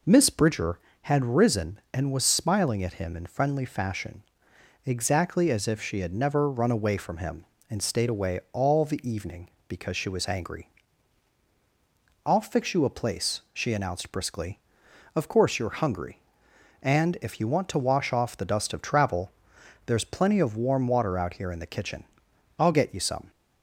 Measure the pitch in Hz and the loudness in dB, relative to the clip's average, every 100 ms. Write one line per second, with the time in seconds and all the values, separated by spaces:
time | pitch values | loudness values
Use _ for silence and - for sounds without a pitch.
0 | - 247 - - 156 - 85 87 _ _ | 8 8 8 4 2 4 -2 -4 _ _
1 | - 143 120 131 226 104 82 98 _ 127 | 0 2 4 4 4 4 -4 -10 _ -2
2 | 139 135 - - 165 202 160 101 90 - | -2 0 0 0 2 2 2 0 -4 -6
3 | 82 85 85 - 143 139 123 - 95 92 | -8 -6 -10 -2 -2 0 -4 -4 -4 -4
4 | - 98 _ _ _ - - _ - 120 | -10 -14 _ _ _ -20 -20 _ -6 -4
5 | 113 147 180 - 170 110 113 107 - 104 | 2 2 2 0 2 2 0 -4 -4 -4
6 | 90 95 139 147 147 127 120 117 107 98 | -4 -2 0 0 0 2 0 2 0 -2
7 | - 82 85 78 - _ _ 107 - 117 | -4 -8 -8 -8 -16 _ _ -6 -2 0
8 | 120 104 95 90 _ 113 135 156 147 151 | 0 0 -2 -2 _ -2 2 2 2 -2
9 | 123 107 87 87 87 _ _ 90 - 90 | -4 -6 -6 -12 -16 _ _ -8 -6 -4
10 | 104 92 - 95 85 82 - _ _ _ | -4 -4 -4 -4 -6 -12 -14 _ _ _
11 | _ _ _ _ _ _ _ _ _ _ | _ _ _ _ _ _ _ _ _ _
12 | _ _ - 196 - 240 - 185 127 - | _ _ 0 0 2 -2 0 0 0 0
13 | 117 87 - - _ - 123 104 95 87 | -4 -2 -4 -6 _ -6 -2 -2 -4 -6
14 | - - - - 85 - _ _ _ - | -8 -6 -6 -6 -8 -8 _ _ _ -20
15 | - - - 226 175 - 110 - 156 90 | -6 -6 2 4 4 2 -6 -2 -2 -2
16 | 64 - _ _ _ _ _ _ 131 147 | -8 -12 _ _ _ _ _ _ 0 2
17 | 165 175 113 - 110 165 185 151 127 135 | 2 -2 -8 -4 -2 0 -2 -2 2 0
18 | - 123 120 - 95 104 - - - 147 | 0 -2 -2 -4 -2 -2 -2 -8 0 2
19 | 135 87 95 _ _ - - - - 117 | 2 0 -6 _ _ -20 -20 -16 -2 -2
20 | - - 190 208 139 107 123 135 123 123 | -2 0 2 4 2 0 0 2 2 2
21 | 104 92 87 - 95 85 82 - 98 71 | 2 0 -2 -4 -6 -6 -6 -6 -6 -10
22 | - _ _ _ _ - 165 156 - 95 | -14 _ _ _ _ 2 4 4 2 -2
23 | - - - _ _ _ | -4 -6 -10 _ _ _